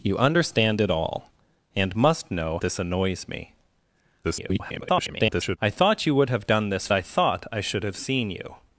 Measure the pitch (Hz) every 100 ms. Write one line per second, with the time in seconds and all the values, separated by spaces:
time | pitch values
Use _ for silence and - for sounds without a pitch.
0 | 101 90 131 170 160 - 110 107 104 80
1 | 80 - - _ _ _ _ 98 95 104
2 | 143 165 - 90 80 82 90 - 87 90
3 | 95 90 - - - _ _ _ _ _
4 | _ _ - - - 95 - - - 180
5 | - - 110 92 - 92 104 - 190 214
6 | - 139 135 120 - 107 104 95 - 98
7 | - - 165 92 - 110 - 107 101 -
8 | - 131 107 87 - - _